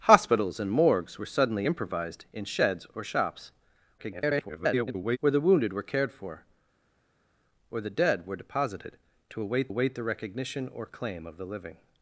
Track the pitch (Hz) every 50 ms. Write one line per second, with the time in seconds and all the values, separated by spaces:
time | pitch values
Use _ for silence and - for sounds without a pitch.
0 | - - 220 - - - 120 104 104 90 85 - 104 98 104 139 170 160 113 92
1 | 85 - - - 104 - - - 135 117 113 101 98 143 170 - 107 85 - 85
2 | 85 85 85 - - _ - 110 101 - - - 131 104 95 80 - - - 110
3 | 104 - - 147 104 85 - - - - _ _ _ _ _ _ _ _ _ _
4 | - 107 92 90 - - 98 - - - 78 80 87 120 - 123 117 113 123 95
5 | 90 113 123 - - 147 139 143 151 180 196 156 117 101 95 101 98 - - 135
6 | 139 131 - - 98 90 78 - _ _ _ _ _ _ _ _ _ _ _ _
7 | _ _ _ _ _ _ _ _ _ _ _ _ _ _ - 113 104 104 98 -
8 | 170 170 117 90 85 92 98 90 - - - 135 143 117 98 87 - - - _
9 | _ _ _ _ _ _ - 113 107 101 120 131 131 131 101 117 127 135 127 123
10 | 117 113 107 - - 104 98 123 131 - - 143 131 127 - 117 110 - - -
11 | 127 113 92 85 80 85 80 87 92 90 104 101 87 85 80 - _ _ _ _